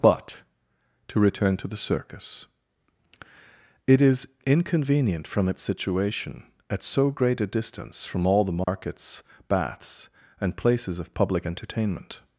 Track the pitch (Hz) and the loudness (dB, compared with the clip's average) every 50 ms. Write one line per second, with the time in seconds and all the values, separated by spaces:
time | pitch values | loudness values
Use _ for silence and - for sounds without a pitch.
0 | - 110 90 - - - - - _ _ _ _ _ _ _ _ _ _ _ _ | 6 6 4 4 -6 -16 -18 -18 _ _ _ _ _ _ _ _ _ _ _ _
1 | _ - - 104 104 101 - - 104 98 95 90 - 95 107 - - - 95 71 | _ -4 2 4 4 4 4 2 0 0 0 0 -4 -8 -8 -8 -2 -2 -2 -4
2 | - - - - - - - - - _ _ _ _ _ _ _ _ _ _ _ | -4 -10 -18 -16 -16 -16 -16 -16 -18 _ _ _ _ _ _ _ _ _ _ _
3 | _ _ - _ - _ - - - - - _ _ _ _ _ _ - 135 131 | _ _ -20 _ -20 _ -20 -20 -20 -20 -20 _ _ _ _ _ _ 4 6 8
4 | 139 135 131 127 - - _ _ _ 135 139 165 175 - 175 160 143 135 143 147 | 8 4 4 2 -4 -10 _ _ _ 2 2 2 2 0 0 0 2 2 2 2
5 | 135 107 87 80 78 - - 104 95 92 90 - - - 95 - - 101 90 92 | 2 2 0 -2 -6 -4 0 0 2 2 0 -2 -2 -4 -4 -2 -2 -2 0 0
6 | 101 101 104 - - - 60 62 - _ _ _ _ _ 104 - - - - 139 | 0 -2 -2 -6 -8 -10 -12 -12 -18 _ _ _ _ _ -6 -4 -4 -2 0 2
7 | 135 139 139 - 127 123 123 120 107 98 - 113 113 - - - - - - - | 2 2 2 0 0 0 2 0 -2 0 0 -4 -4 -4 -10 -12 -14 -10 -8 -10
8 | - - - 92 87 92 98 104 101 95 85 85 90 - 95 - - 87 - - | -8 -4 -2 0 2 4 4 4 4 2 0 -2 -2 -2 -4 -4 -6 -10 -8 -6
9 | - - - - - _ - _ - _ 98 92 80 58 - - - - - - | -8 -8 -8 -10 -14 _ -20 _ -2 _ 0 0 0 -2 -6 -10 -12 -10 -10 -10
10 | - _ _ _ _ _ _ _ 101 92 - - - 120 123 120 - 95 85 87 | -12 _ _ _ _ _ _ _ -4 -4 -4 0 2 2 2 2 -2 -6 -6 -6
11 | 82 - _ - 104 - 92 87 - 85 85 - - - - 113 110 104 87 64 | -8 -8 _ -2 0 2 2 -2 -2 -4 -8 -8 -10 -8 -4 -4 -2 -2 -4 -6
12 | - _ - - _ _ _ | -8 _ -20 -20 _ _ _